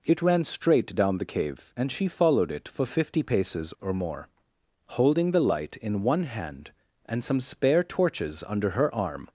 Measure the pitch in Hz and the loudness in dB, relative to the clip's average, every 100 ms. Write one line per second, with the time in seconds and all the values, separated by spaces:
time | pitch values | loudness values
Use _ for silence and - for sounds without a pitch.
0 | - 165 175 175 160 - - 143 - 92 | 2 2 4 4 2 0 4 4 4 2
1 | 98 92 90 92 76 69 - - 131 - | 2 2 -2 -2 -2 -6 -12 -4 -4 -2
2 | 190 - 165 127 85 73 - - 131 - | -4 2 4 4 2 -4 -8 -6 -2 -2
3 | 160 160 - 107 92 85 80 - 95 95 | -2 -4 0 0 0 -4 -6 -8 -4 -4
4 | 87 69 - _ _ _ _ _ _ - | -4 -6 -12 _ _ _ _ _ _ 2
5 | 131 151 175 175 123 76 78 - 110 104 | 2 4 2 2 2 0 -4 -8 -4 0
6 | 104 165 156 113 80 69 73 _ _ _ | 0 0 -2 -6 -8 -10 -18 _ _ _
7 | - 117 - 135 127 - 131 160 180 - | -6 -6 -2 -2 -2 0 2 2 0 0
8 | 180 - 78 78 - 104 101 92 147 113 | 0 0 -6 -6 -4 -2 0 0 0 0
9 | 90 71 - | -4 -6 -12